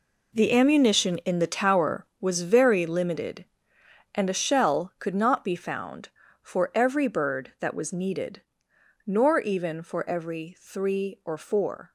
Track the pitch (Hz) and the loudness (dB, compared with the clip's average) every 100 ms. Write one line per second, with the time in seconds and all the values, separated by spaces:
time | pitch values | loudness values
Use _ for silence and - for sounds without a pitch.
0 | _ _ _ 214 214 240 269 302 247 202 | _ _ _ 0 4 6 6 6 4 4
1 | 185 175 - 175 165 - 196 190 151 - | 0 -2 -2 0 0 0 2 4 2 -2
2 | - _ 185 175 175 233 262 196 165 170 | -10 _ -4 -4 4 6 6 4 0 -2
3 | 175 160 104 - - _ _ _ _ _ | -2 -4 -6 -10 -18 _ _ _ _ _
4 | _ - 190 185 - 277 185 147 180 _ | _ -4 -2 -2 0 2 2 0 -4 _
5 | 202 190 226 277 202 175 - 131 82 69 | -4 0 0 0 -2 -6 -6 -8 -10 -14
6 | - _ _ _ - 190 180 220 254 285 | -18 _ _ _ -6 -2 0 2 2 2
7 | 269 170 143 131 131 _ 160 - 156 180 | -2 -2 -2 -4 -8 _ -6 -6 -6 -4
8 | 190 160 95 - _ _ _ _ _ _ | -4 -4 -8 -10 _ _ _ _ _ _
9 | - 196 277 320 214 190 170 160 170 175 | -4 2 2 2 -2 -4 -4 -8 -8 -6
10 | - 175 165 165 160 - - 196 196 196 | -4 -6 -6 -10 -12 -16 -14 -4 -2 -2
11 | 196 - - 156 - 208 175 - - | -4 -8 -10 -10 -2 -2 0 -6 -14